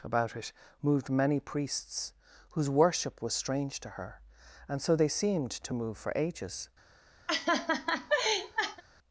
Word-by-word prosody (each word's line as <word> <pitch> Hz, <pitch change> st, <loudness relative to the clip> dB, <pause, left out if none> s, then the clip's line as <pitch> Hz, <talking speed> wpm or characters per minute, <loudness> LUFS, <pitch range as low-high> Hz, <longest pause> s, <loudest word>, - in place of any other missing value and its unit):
About 115 Hz, -1 st, 0 dB
it 115 Hz, -, -7 dB, 0.3 s
moved 145 Hz, -2 st, +2 dB
many 135 Hz, +2 st, +4 dB
priests 140 Hz, -1 st, -4 dB, 0.4 s
whose 150 Hz, -3 st, 0 dB
worship 150 Hz, -1 st, +4 dB
was 115 Hz, -1 st, -1 dB
strange 135 Hz, +1 st, -1 dB
to -, -, -10 dB
her, -, -, -11 dB, 0.5 s
and 140 Hz, -1 st, -4 dB
so 165 Hz, -, +4 dB
they 160 Hz, -1 st, +5 dB
seemed 165 Hz, -, +1 dB
to -, -, -5 dB
move 115 Hz, -4 st, -4 dB
for -, -, -4 dB
ages. 165 Hz, +3 st, -3 dB
140 Hz, 125 wpm, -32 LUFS, 130-150 Hz, 0.5 s, they